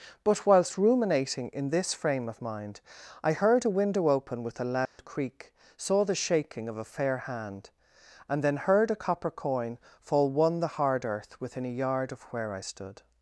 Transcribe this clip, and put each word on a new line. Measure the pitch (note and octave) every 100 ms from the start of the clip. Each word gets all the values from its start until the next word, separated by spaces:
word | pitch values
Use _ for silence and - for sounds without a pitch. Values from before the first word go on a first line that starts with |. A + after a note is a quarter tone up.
| - -
But, | G#3+ G#3 -
whilst | F#3+ F3 -
ruminating | G#3 B3+ G#3+ D3 C3+ - A#2+
in | - C#3
this | E3 F#3
frame | - D#3 C3+ A#2
of | G#2+
mind, | A#2+ G#2+ G#2 G2+ - - - -
I | D#3
heard | D#3 G#3 B3
a | A#3
window | F#3 G3+ G3 D#3+
open | C3+ - A#2+
with | A#2 -
a |
loud | B2 B2+ C3 -
creak, | - - C3 _ - _ - -
saw | - G3 G3+
the |
shaking | F3 - E3 D3 - A2+
of | A2
a | A2
fair | - C#3 B2+
hand, | - A#2+ G#2+ G2 - _ _ _ - - -
and | D3
then | C#3+ C#3+
heard | - G3+ A3
a | G#3
copper | - E3+ E3
coin | - D3 B2+ A#2 A#2+ - _
fall | - D3 C#3+
one | C#3 D#3+ E3+
the | E3 -
hard | C#3 C3
earth | A#2+ G#2 - -
within | B2+ C3 B2+
a | B2
yard | C3 C3 C3
of | B2+ -
where | A#2+ A2
I | F#2+
stood. | - - F#2+ G2 _ _